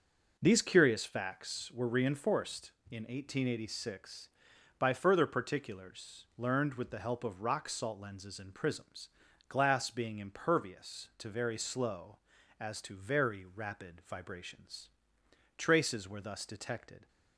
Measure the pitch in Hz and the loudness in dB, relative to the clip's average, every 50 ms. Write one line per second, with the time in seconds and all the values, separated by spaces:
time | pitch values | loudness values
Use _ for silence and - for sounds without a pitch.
0 | _ _ _ _ _ _ _ _ - 160 233 220 - - - 180 156 127 110 101 | _ _ _ _ _ _ _ _ 6 8 8 8 4 8 8 10 10 10 6 2
1 | - - - 113 95 95 92 - - - - - - - - 117 123 120 117 127 | -4 -4 -4 -4 -4 -4 -8 -10 -12 -10 -8 -8 -10 -10 -4 -2 0 2 4 4
2 | 127 135 147 139 - 220 196 127 - - - - - - _ _ _ - 120 113 | 4 4 0 0 0 2 2 2 0 -2 -8 -10 -12 -16 _ _ _ -12 -10 -10
3 | 110 107 123 139 135 - - 135 131 127 120 110 110 104 - - - 117 98 92 | -8 -6 -8 -8 -8 -4 -2 0 0 2 0 -2 -4 -6 -8 -6 -6 -6 -6 -8
4 | - - - - - _ _ _ _ - - - - _ _ _ 127 127 127 - | -12 -16 -16 -16 -18 _ _ _ _ -20 -20 -20 -20 _ _ _ 2 2 2 4
5 | - 180 196 170 143 - - 127 123 - 151 139 - - 104 92 95 92 - - | 4 6 6 6 6 4 4 -2 0 0 -2 -2 -2 -6 -12 -12 -12 -16 -16 -16
6 | - - - - - _ _ - 117 123 127 139 147 147 127 117 123 - - 107 | -18 -16 -18 -20 -20 _ _ -4 0 2 4 4 2 0 -2 -4 -6 -4 -6 -6
7 | 95 117 123 117 - 113 95 90 104 117 135 156 - - - - 131 113 104 98 | -2 -2 -2 -2 -2 -6 -6 -2 0 0 0 0 -2 -8 -6 -4 -4 -4 -4 -6
8 | 101 101 98 95 92 101 92 - 98 95 92 - - 151 - - - _ _ - | -10 -12 -12 -12 -12 -12 -12 -12 -14 -14 -8 -2 -2 -2 -2 -2 -10 _ _ -18
9 | - - _ _ - - _ _ _ _ - 131 139 139 135 123 - - - 123 | -18 -18 _ _ -20 -20 _ _ _ _ 2 4 6 6 6 4 2 -4 -4 -4
10 | 117 110 110 104 101 98 - - - 165 170 147 104 92 90 90 - - - - | -4 -2 -4 -6 -8 -8 -10 -2 2 4 4 4 2 -2 -14 -14 -14 -14 -14 -14
11 | - - _ - - 110 95 117 120 117 110 107 - - - 127 123 113 98 87 | -14 -16 _ -14 -12 -6 -2 0 0 0 -2 -2 -6 -4 -2 -2 -2 -2 -2 -6
12 | 87 107 107 _ _ _ _ - _ _ _ _ 113 107 104 - - - 104 95 | -10 -14 -18 _ _ _ _ -20 _ _ _ _ -8 -6 -6 -8 -10 -12 -12 -12
13 | 98 104 139 147 139 117 104 98 92 92 92 101 110 104 101 - 101 87 82 90 | -4 0 2 4 4 2 0 -4 -14 -14 -10 -6 -6 -6 -6 -8 -12 -14 -14 -18
14 | _ - 104 92 90 - 95 87 87 - - - 92 - - - - - _ _ | _ -10 -10 -10 -8 -10 -12 -10 -12 -14 -16 -16 -18 -16 -16 -16 -16 -20 _ _
15 | _ _ _ _ _ _ _ _ _ _ _ - - - 165 160 139 - - 107 | _ _ _ _ _ _ _ _ _ _ _ -4 4 6 6 6 6 2 -4 -4
16 | 95 95 101 104 101 107 98 - - - 107 - - - 120 110 - - - - | -8 -8 -10 -10 -8 -10 -10 -10 -10 -10 -10 -10 -6 -6 -6 -8 -8 -16 -20 -20
17 | - _ _ _ _ _ _ | -20 _ _ _ _ _ _